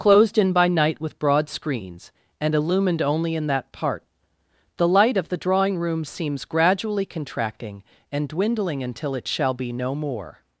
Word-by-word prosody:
Closed 210 +2 +7
in 190 -3 +4
by 180 -1 +5
night 160 -3 +2
with 155 0 -7
broad 150 +1 +3
screens, 100 - -7 0.3
and 155 0 0
illumined 175 +2 +2
only 165 +3 0
in 155 -1 -2
that 135 -3 -2
part, - - -3 0.7
the 170 - +3
light 205 +7 +5
of 185 -4 -1
the 180 - -2
drawing 190 +2 +1
room 165 -2 -2
seems 145 -3 -5
gradually 195 +5 +2
contracting 115 - -6 0.3
and 145 0 -2
dwindling 185 -2 -1
until 130 +3 -5
it 130 - -6
shall 130 - +1
be 125 -1 -6
no 125 +2 -3
more. 140 -9 -6
155 Hz, 170 wpm, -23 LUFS, 140-185 Hz, 0.7 s, Closed